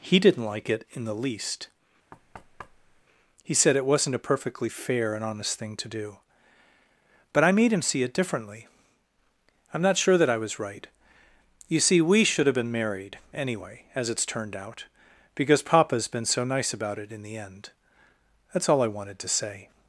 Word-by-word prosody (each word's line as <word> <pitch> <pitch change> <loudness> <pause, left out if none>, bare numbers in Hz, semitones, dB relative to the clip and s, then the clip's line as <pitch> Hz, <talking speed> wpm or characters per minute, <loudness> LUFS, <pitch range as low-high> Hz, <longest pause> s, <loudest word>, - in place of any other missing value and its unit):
He 185 - +5
didn't 185 - +5
like 105 0 -7
it 110 -1 -2
in 120 - -9
the 110 - -5
least. 115 -1 -5 1.7
He - - -6
said 135 - +6
it 135 - -1
wasn't 140 -2 +2
a - - -15
perfectly 135 -4 -2
fair 115 -3 -3
and 110 - -7
honest 110 -1 -4
thing 110 -2 -11
to - - -7
do. 105 -2 -10 1.1
But 150 +2 +5
I 175 - +6
made 230 +4 +5
him 205 -6 +1
see 135 -4 +1
it 125 0 -4
differently. 115 - -4 1.1
I'm - - -4
not 190 0 +3
sure 190 -1 +5
that 165 - +4
I 120 - +2
was 110 -2 -6
right. 100 -1 -10 0.8
You 160 - +1
see, 175 +3 +6
we 200 +7 +5
should 150 -5 +3
have 140 -2 +3
been 120 -1 -2
married, 100 -4 -5 0.2
anyway, 120 -11 -7
as 125 -3 -3
it's 115 - 0
turned 110 -3 -7
out, 95 - -13 0.5
because 145 0 +4
papa's 150 -8 +3
been 120 -2 -7
so 125 - +2
nice 130 -1 -1
about 105 -1 -6
it 105 +1 -13
in 110 -2 -13
the 105 +2 -13
end. 100 -2 -15 0.9
That's 180 -1 -1
all 145 -4 +5
I 120 - +2
wanted 100 -2 -10
to - - -9
say." - - -2
120 Hz, 185 wpm, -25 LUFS, 105-145 Hz, 1.7 s, said